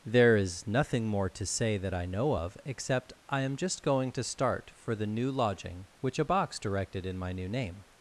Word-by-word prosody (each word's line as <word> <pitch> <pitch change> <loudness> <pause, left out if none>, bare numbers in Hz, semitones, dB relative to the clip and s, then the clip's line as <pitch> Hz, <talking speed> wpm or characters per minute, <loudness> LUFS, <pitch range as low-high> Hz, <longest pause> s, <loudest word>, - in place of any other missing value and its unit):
"There 120 0 +8
is 90 -3 0
nothing 125 +1 +2
more 100 -3 0
to 100 - -7
say 105 +3 +2
that 95 0 -4
I 90 -1 -2
know 115 +12 +1
of, 85 -2 -3
except 130 -2 -2 0.2
I 140 -1 +1
am 135 +1 -1
just 185 +5 -1
going 130 -4 +2
to 130 - -2
start - - -1
for 115 - -3
the 105 0 -3
new 115 +5 0
lodging, 95 -8 -2
which 130 +2 -2
a 155 - +4
box 175 +1 +1
directed 95 -2 -3
in 95 0 -5
my 90 0 -5
new 90 0 -6
name. 100 -5 -4
110 Hz, 215 wpm, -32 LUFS, 95-130 Hz, 0.2 s, There